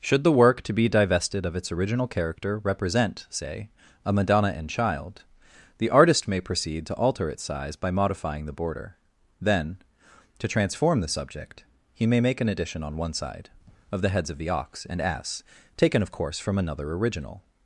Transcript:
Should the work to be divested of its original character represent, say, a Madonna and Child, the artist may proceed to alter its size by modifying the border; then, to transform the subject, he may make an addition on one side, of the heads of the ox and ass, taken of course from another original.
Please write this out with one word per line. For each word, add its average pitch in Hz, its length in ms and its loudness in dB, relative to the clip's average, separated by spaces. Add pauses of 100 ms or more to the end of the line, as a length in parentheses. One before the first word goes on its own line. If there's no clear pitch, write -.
Should 139 200 2
the 165 80 6
work 123 320 8
to 113 100 -6
be 113 160 4
divested 95 560 2
of 85 100 -4
its 90 160 -6
original 107 360 -2
character 95 500 -4
represent, 101 720 -2
say, 85 400 -8 (340)
a 101 80 -2
Madonna 101 360 4
and 80 200 -4
Child, 95 560 -4 (540)
the 113 140 0
artist 160 360 6
may 95 140 0
proceed 80 460 -4
to - 80 -6
alter 117 340 0
its - 140 -8
size 71 320 -6
by 92 160 -4
modifying 87 560 -2
the 73 120 -10
border; - 380 -6 (420)
then, 90 380 0 (640)
to - 80 -4
transform 117 540 2
the 80 60 -4
subject, - 580 -8 (280)
he 113 140 0
may 120 120 4
make 123 220 0
an 113 80 2
addition 82 320 -4
on 76 160 -6
one 82 160 -2
side, - 380 -10 (400)
of 95 100 -2
the 98 80 0
heads 90 220 -2
of 73 80 -10
the 80 100 -4
ox - 380 -4
and 82 160 -4
ass, 78 400 -4 (340)
taken 160 240 4
of 92 100 -4
course - 280 -6
from 101 180 -2
another 76 360 -4
original. 90 500 -4 (220)